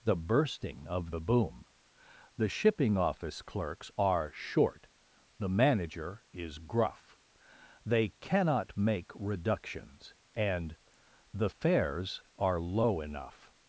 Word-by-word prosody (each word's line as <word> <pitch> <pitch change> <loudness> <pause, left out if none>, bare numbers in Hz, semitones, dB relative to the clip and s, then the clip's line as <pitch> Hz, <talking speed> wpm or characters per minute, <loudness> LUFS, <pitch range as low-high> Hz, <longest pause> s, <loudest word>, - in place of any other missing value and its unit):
THE 110 -3 +4
BURSTING 85 - 0
OF 85 0 -4
THE 85 0 -5
BOOM 115 +8 +1 0.7
The - - +2
shipping 145 - +4
office 90 - -1
clerks - - -7
are 90 -6 +2
'short,' - - +1 0.5
the 95 - -2
manager 100 - +2
is 80 -4 -9
gruff 80 - -2 0.7
'They 110 -2 +3
cannot 160 - +1
make 100 -3 +1
reductions,' 100 -4 -4 0.2
and 90 -6 -1 0.6
'the - - +1
fares 90 +3 +1 0.2
are 95 -3 +2
low 100 +4 +2
enough. 75 -2 -10
95 Hz, 110 wpm, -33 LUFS, 85-110 Hz, 0.7 s, THE